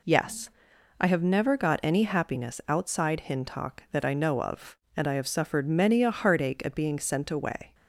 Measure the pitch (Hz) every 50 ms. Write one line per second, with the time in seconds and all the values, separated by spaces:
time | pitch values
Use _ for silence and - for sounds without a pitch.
0 | _ 175 160 - - - - - - - _ _ _ _ _ _ _ _ _ _
1 | - 180 185 170 170 180 190 202 214 269 277 269 - 165 151 - - 151 170 196
2 | 220 202 170 180 165 - 139 123 123 120 - - - - 147 170 185 - - -
3 | 165 156 160 156 - - 143 131 131 - - - - 131 _ - - _ - 147
4 | 139 135 139 143 156 160 143 120 - 50 - - - - - _ _ _ _ -
5 | 147 147 139 139 135 - - 165 156 - - 147 139 147 160 170 190 214 233 240
6 | 240 233 208 - - 208 175 151 143 131 - - - 156 - - 156 151 147 143
7 | - - 147 135 147 - 160 147 - 113 - - - - _ _ _